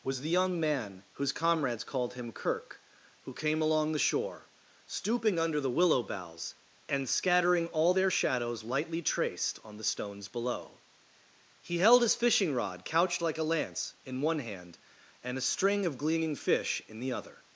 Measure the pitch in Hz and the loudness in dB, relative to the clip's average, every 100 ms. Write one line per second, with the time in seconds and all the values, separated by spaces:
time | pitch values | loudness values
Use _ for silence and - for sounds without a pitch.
0 | 135 131 151 175 185 175 156 143 107 95 | -2 -2 0 2 2 0 0 0 -2 -10
1 | - - 139 - 165 165 135 117 - 131 | -16 -4 -4 0 0 2 0 -2 -4 -2
2 | 123 127 117 - 175 110 - - _ - | -2 -4 -8 -2 -2 -2 -4 -20 _ -20
3 | - _ - - 151 156 156 156 151 156 | -20 _ -12 -4 -2 0 2 2 2 0
4 | - 143 101 85 - _ _ _ - - | 0 0 -2 -6 -16 _ _ _ -12 -6
5 | 202 240 220 165 165 151 131 131 180 135 | -2 2 2 2 0 0 2 4 6 4
6 | 101 101 87 82 - - _ _ - 139 | 2 -6 -6 -10 -12 -12 _ _ -4 -4
7 | 131 - 185 180 175 175 170 156 165 185 | -2 -2 2 4 4 2 0 2 4 4
8 | 190 - 160 127 120 117 110 135 156 170 | 2 2 0 0 -2 -4 -2 -2 0 -4
9 | 165 - 143 90 - - 110 107 107 - | -2 -2 -2 -2 -6 -6 -12 -6 -4 -4
10 | 104 101 98 120 120 107 82 - _ _ | -6 -6 -6 -4 -2 -4 -8 -18 _ _
11 | _ _ _ _ _ _ - 170 196 247 | _ _ _ _ _ _ -6 4 6 6
12 | 233 - 240 - 175 127 101 90 - 165 | 6 2 2 2 2 2 0 -4 0 2
13 | 185 - 165 156 156 165 107 90 - - | 2 0 -2 0 0 0 -2 -6 -10 -10
14 | 135 131 147 160 117 95 90 - - - | -8 -2 0 0 -4 -10 -12 -18 -20 -20
15 | - _ 127 131 - - 196 202 190 127 | -20 _ -6 -4 -4 0 2 2 0 0
16 | 151 165 160 147 - 131 98 - - 110 | 0 0 0 -2 2 2 2 -6 -8 -6
17 | 131 113 - - _ | -4 -4 -6 -18 _